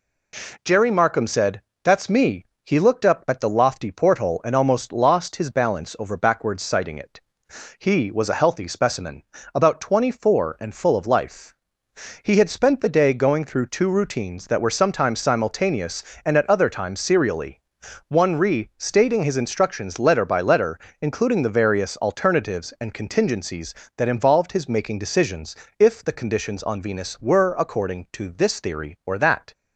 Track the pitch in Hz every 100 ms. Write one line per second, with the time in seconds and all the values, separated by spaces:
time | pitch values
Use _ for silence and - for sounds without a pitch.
0 | _ _ _ - - - - 185 240 190
1 | 165 - 110 - 101 98 _ _ 170 190
2 | - 226 214 92 _ _ - 147 208 247
3 | 202 165 - 131 110 107 131 - 110 -
4 | 170 180 98 85 120 131 135 123 - 117
5 | 127 175 175 - 151 127 117 92 85 -
6 | 101 98 113 113 110 95 - 101 87 76
7 | - - _ _ _ - - _ - 196
8 | 101 104 101 - 160 165 87 - 123 -
9 | 85 71 _ - - - 160 - - 202
10 | 254 - 214 156 82 - 110 - 180 113
11 | 98 120 67 - - _ _ _ _ -
12 | - - - 208 190 - 262 269 220 151
13 | 143 127 131 151 151 131 123 - 185 190
14 | 202 131 95 90 - 113 113 - 190 -
15 | 131 113 - 117 110 - 190 127 85 -
16 | - - 160 151 147 196 147 - 92 98
17 | - 180 123 80 71 - _ _ - -
18 | _ 151 185 151 202 131 104 _ - 196
19 | 247 226 147 131 120 - 185 - 95 87
20 | 131 143 92 90 95 160 90 80 - _
21 | 151 - 240 220 120 110 110 104 95 -
22 | 104 - 190 165 107 90 - - 113 -
23 | 113 - 208 107 - 87 82 - - -
24 | 120 120 135 156 175 190 139 113 - 104
25 | 101 185 131 87 80 - - _ 220 220
26 | - - 113 107 - 101 - 101 101 92
27 | 90 - 110 190 185 - 156 113 95 90
28 | 82 - 98 87 202 - 98 78 76 -
29 | - 98 156 127 - _ _